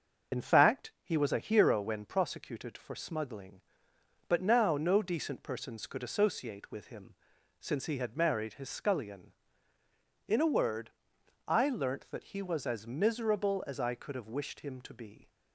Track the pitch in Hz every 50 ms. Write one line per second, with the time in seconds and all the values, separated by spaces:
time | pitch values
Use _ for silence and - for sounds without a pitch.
0 | _ _ _ _ _ _ 127 123 - - - 147 147 190 269 - - - _ _
1 | _ _ 165 - 165 139 147 117 - - 220 220 185 143 117 107 101 107 110 104
2 | 104 - - 190 170 - - - - - 131 110 - 120 - - - - 123 -
3 | - - 165 156 151 120 120 101 95 95 - 92 _ _ _ _ _ _ _ _
4 | _ _ _ _ _ _ 175 170 185 190 233 247 220 185 151 147 151 170 190 214
5 | 202 175 175 151 - - 135 - - - 131 117 - 131 117 110 - - - 123
6 | 123 - - - 208 214 - - - 117 101 101 - _ - 107 - - 120 104
7 | 98 101 - _ _ _ _ _ _ _ _ _ - - 156 135 - - 147 127
8 | 127 113 113 147 170 160 127 110 110 110 - - 139 - - - _ 214 196 156
9 | 113 101 101 95 95 92 _ _ _ _ _ _ _ _ _ _ _ _ _ _
10 | _ _ _ _ _ - 202 247 320 320 285 196 135 117 110 113 113 - _ _
11 | _ _ _ _ _ _ _ _ _ - 160 202 262 294 262 185 139 127 135 139
12 | - _ - - - - - 196 196 180 175 147 - 139 120 107 107 113 123 151
13 | 190 226 220 233 226 220 214 185 202 202 196 190 - - 135 143 127 120 123 -
14 | - - 139 131 104 110 113 139 147 - - - - 143 131 127 123 - 123 110
15 | 117 104 104 - - _ _ _ _ _